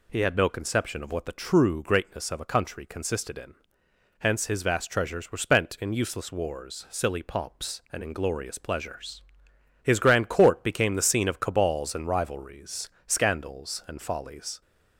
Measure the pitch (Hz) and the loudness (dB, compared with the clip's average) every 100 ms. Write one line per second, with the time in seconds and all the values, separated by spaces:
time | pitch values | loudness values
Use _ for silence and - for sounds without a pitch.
0 | _ 117 101 87 92 - 78 110 - - | _ -2 0 4 2 2 -2 -2 -2 -10
1 | 73 85 - - - 180 117 78 76 98 | -4 -6 -6 -12 4 6 6 2 2 2
2 | - 82 - 76 76 117 - - 71 - | 2 -10 -8 -8 0 0 0 -10 -12 -10
3 | - 110 - 69 64 - _ _ _ _ | -4 -4 -4 -12 -14 -20 _ _ _ _
4 | _ _ 110 107 - 104 90 85 - - | _ _ 0 0 -2 -2 0 0 -2 -4
5 | 80 82 - - - 120 82 - 101 113 | -2 -6 -10 -10 4 4 4 -8 -4 -2
6 | 113 98 - 87 80 67 65 - - - | -2 -4 -8 -6 -6 -6 -12 -16 -12 -2
7 | 113 87 - 101 76 _ - - _ 92 | 0 -2 -4 -6 -6 _ -10 -10 _ -10
8 | 82 80 95 78 65 - - 85 - - | -8 -2 -2 -2 -6 -10 -6 -4 -6 -12
9 | - - - _ _ _ _ _ - 110 | -14 -16 -20 _ _ _ _ _ 2 4
10 | 131 120 110 - 165 - 110 - 110 95 | 6 6 4 8 8 8 -4 0 0 2
11 | - 120 95 90 - 98 92 76 71 82 | 2 2 0 0 0 2 2 2 -4 -4
12 | 80 90 82 69 67 69 - - - _ | 0 0 0 -6 -12 -18 -12 -12 -12 _
13 | - - 110 85 69 67 76 - - 73 | -6 2 2 2 -6 -12 -10 -10 -10 -12
14 | - 80 67 73 - - _ _ _ | -6 -6 -6 -12 -12 -12 _ _ _